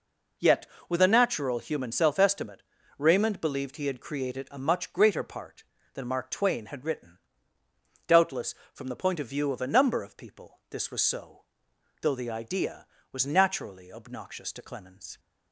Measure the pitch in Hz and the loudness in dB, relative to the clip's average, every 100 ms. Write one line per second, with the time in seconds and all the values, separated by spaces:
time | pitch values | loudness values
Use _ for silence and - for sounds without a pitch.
0 | _ _ _ _ 165 143 - - - 170 | _ _ _ _ 4 4 0 -20 -4 2
1 | 185 226 240 - 135 120 - 147 123 - | 6 6 4 0 -2 -2 -2 -4 -4 2
2 | 160 143 196 - 107 98 _ _ _ - | 2 4 2 2 -8 -12 _ _ _ 0
3 | 151 190 220 185 160 139 139 - 143 127 | 4 4 2 0 -2 -2 -6 -4 -4 -4
4 | - 147 127 131 139 139 139 180 - - | -6 -4 -4 -6 -10 -4 0 0 -2 2
5 | 214 160 123 117 87 - _ _ _ - | 2 2 -6 -10 -12 -18 _ _ _ -10
6 | 123 131 - - 196 135 107 135 147 151 | -4 -4 -6 -2 0 0 -6 -8 -4 -6
7 | 87 87 _ _ _ _ _ _ _ _ | -8 -20 _ _ _ _ _ _ _ _
8 | - 165 170 131 110 - - - 131 120 | 6 6 6 -2 -6 -12 -20 -10 -8 -2
9 | 185 165 120 139 143 127 127 208 277 127 | 0 0 -4 -2 -2 -2 2 4 4 0
10 | 101 - 113 - 90 _ _ 123 - 117 | -4 -14 -18 -16 -18 _ _ -8 -6 -2
11 | - 117 82 80 _ _ _ _ _ _ | -2 -4 -10 -20 _ _ _ _ _ _
12 | 156 127 120 113 113 190 131 78 - _ | -2 -2 -4 -6 -4 -4 -4 -6 -20 _
13 | _ 127 131 165 190 - 117 95 90 107 | _ -4 0 2 2 0 -10 -12 -16 -16
14 | 110 120 101 - 95 - - 113 92 92 | -12 -12 -10 -12 -12 -12 -12 -14 -14 -18
15 | - - _ _ _ | -18 -18 _ _ _